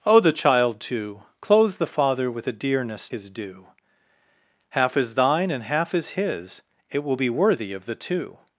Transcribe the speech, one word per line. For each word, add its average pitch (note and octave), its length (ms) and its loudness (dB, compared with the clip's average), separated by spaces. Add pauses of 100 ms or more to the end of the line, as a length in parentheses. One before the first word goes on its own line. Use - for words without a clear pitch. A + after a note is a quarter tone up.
O, A3 140 8
the F3 120 6
child B2 480 2
too G#2 440 -6 (180)
clothes G#3+ 360 4
the E3 100 -2
father C3 440 0
with A#2 160 -6
a C3 40 -2
dearness A#2+ 600 -4
his G2+ 200 -10
due. F#2+ 380 -12 (1000)
Half C3 280 0
is A#2 180 -2
thine D3+ 360 2
and B2+ 120 -6
half D3+ 320 -4
is E3+ 160 -4
his: G#2 500 -6 (300)
it C#3+ 120 -2
will C3+ 140 -2
be B2+ 120 0
worthy A#2+ 440 0
of F#2+ 120 -10
the A2+ 100 -6
two. A#2+ 420 -6 (220)